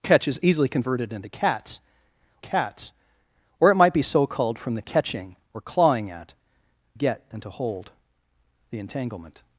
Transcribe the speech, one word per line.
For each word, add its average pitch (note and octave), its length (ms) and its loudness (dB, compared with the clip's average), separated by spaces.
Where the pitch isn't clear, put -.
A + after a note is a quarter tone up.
Catch - 240 4
is C3+ 140 -2
easily D#3 280 4
converted B2 420 -2
into G#2 180 -8
cat's - 500 -2
cat's, - 520 -4
or F3+ 100 8
it G3+ 40 4
might F3+ 180 6
be D#3 100 2
so C#3+ 240 2
called A#2 320 -2
from A#2+ 160 -6
the G#2+ 80 -6
catching F#2+ 540 -4
or A2+ 60 -10
clawing B2+ 500 2
at, E2+ 240 -16
get A#2+ 380 -4
and A2 120 -12
to G#2 80 -14
hold, G2+ 420 -8
the A2+ 80 -10
entanglement. G2+ 640 -10